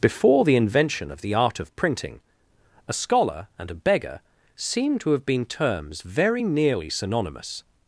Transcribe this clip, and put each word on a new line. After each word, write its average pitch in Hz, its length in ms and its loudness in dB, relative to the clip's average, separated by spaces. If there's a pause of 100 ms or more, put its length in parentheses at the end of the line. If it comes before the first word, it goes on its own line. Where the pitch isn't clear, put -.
Before 262 420 4
the 147 120 6
invention 120 560 0
of 69 100 -12
the 101 140 -4
art 117 240 0
of - 160 -10
printing, 123 460 -4 (680)
a 120 60 -4
scholar 104 540 0 (120)
and 87 100 -10
a 87 60 -8
beggar 80 460 -2 (340)
seem 269 440 -2
to 156 120 0
have 139 160 2
been 127 180 0
terms 82 560 -4
very 196 420 0
nearly 147 480 2
synonymous. 95 760 -4 (220)